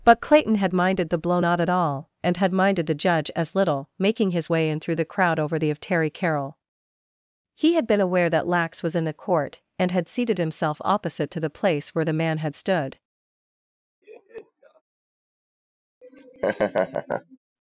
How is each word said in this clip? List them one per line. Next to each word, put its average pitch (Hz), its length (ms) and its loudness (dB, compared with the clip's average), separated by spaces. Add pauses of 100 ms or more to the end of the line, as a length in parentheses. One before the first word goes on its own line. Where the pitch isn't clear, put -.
But 233 180 8
Clayton 302 340 4
had 196 180 0
minded 180 360 0
the 175 80 0
blow 175 240 0
not 175 200 2
at 170 100 0
all, 165 400 -2 (140)
and 180 140 0
had 185 160 0
minded 185 340 2
the 160 80 0
judge 160 400 0
as 165 200 -4
little, 156 340 0 (100)
making 196 320 0
his 170 200 -2
way 160 200 2
in 156 100 -2
through 160 180 -4
the 160 100 -2
crowd 170 320 0
over 156 200 -2
the 151 120 0
of 147 100 -6
Terry 165 300 0
Carroll. 147 480 -4 (960)
He 320 200 4
had 277 120 2
been 208 140 2
aware 180 280 2
that 160 180 0
Lax 170 360 -2
was 165 120 -2
in 165 100 0
the 156 100 -4
court, 160 460 -2 (180)
and 185 120 0
had 180 160 -2
seated 226 300 -2
himself 160 480 -4
opposite 170 460 -2
to 165 100 -8
the 156 100 -4
place 160 440 -2
where 160 100 0
the 160 80 -2
man 160 260 -2
had 151 180 -6
stood. 156 440 -4 (4000)